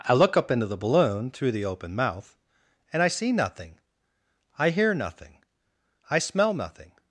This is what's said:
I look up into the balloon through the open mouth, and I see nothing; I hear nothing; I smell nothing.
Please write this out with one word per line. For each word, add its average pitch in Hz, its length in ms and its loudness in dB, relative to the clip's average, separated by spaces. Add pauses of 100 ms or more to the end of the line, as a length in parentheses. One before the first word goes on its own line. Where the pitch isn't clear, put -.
I 123 100 2
look 180 220 6
up 170 140 2
into 120 160 2
the 101 120 -6
balloon 117 540 0
through 131 200 -2
the 107 140 -4
open 92 300 -6
mouth, 107 400 -4 (560)
and 160 120 0
I 180 40 2
see 220 240 -2
nothing; 92 480 -4 (800)
I 160 140 2
hear 214 220 0
nothing; 87 500 -8 (680)
I 156 100 2
smell 202 340 0
nothing. 87 400 -10 (160)